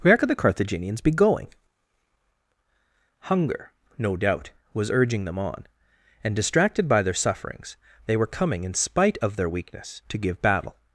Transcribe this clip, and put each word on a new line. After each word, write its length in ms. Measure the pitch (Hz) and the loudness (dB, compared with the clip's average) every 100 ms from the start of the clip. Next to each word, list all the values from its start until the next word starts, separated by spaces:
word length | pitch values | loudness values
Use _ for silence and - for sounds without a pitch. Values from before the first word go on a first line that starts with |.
Where 160 | 175 233 | 6 6
could 140 | 262 | 4
the 60 | 294 | 2
Carthaginians 640 | 107 - 98 85 92 110 | 0 2 -4 -4 -6 -2
be 100 | - | 0
going? 380 | 160 208 165 - _ _ _ _ _ _ _ _ _ _ _ _ _ _ _ _ _ | 4 2 2 -6 _ _ _ _ _ _ _ _ _ _ _ _ _ _ _ _ _
Hunger, 500 | - 185 147 - - _ _ - | -2 0 0 -2 -10 _ _ -4
no 180 | 107 90 | -2 0
doubt, 360 | 101 82 - _ _ | 0 0 -6 _ _
was 200 | 110 107 | -6 0
urging 320 | 127 123 110 | 2 2 0
them 160 | 95 92 | -4 -6
on; 260 | 95 - - _ _ _ _ _ | -6 -8 -16 _ _ _ _ _
and, 140 | 110 107 | -4 -2
distracted 520 | 104 165 202 - 165 | 2 2 2 0 2
by 140 | 110 | 2
their 120 | 95 | 2
sufferings, 640 | 90 101 92 - - - - _ _ - | 0 -2 -2 -8 -14 -18 -20 _ _ -2
they 100 | 110 | 0
were 120 | 113 | 0
coming 340 | - 180 90 | 0 -2 -2
in 120 | 92 | -4
spite 440 | 90 - - 202 - | -4 -2 2 2 2
of 140 | 107 101 | -4 -2
their 120 | 87 | -2
weakness 540 | 90 - 95 - - _ | -4 -8 -16 -18 -20 _
to 80 | 107 | -4
give 240 | 101 87 | -4 0
battle. 340 | 107 95 - _ _ | 0 0 -4 _ _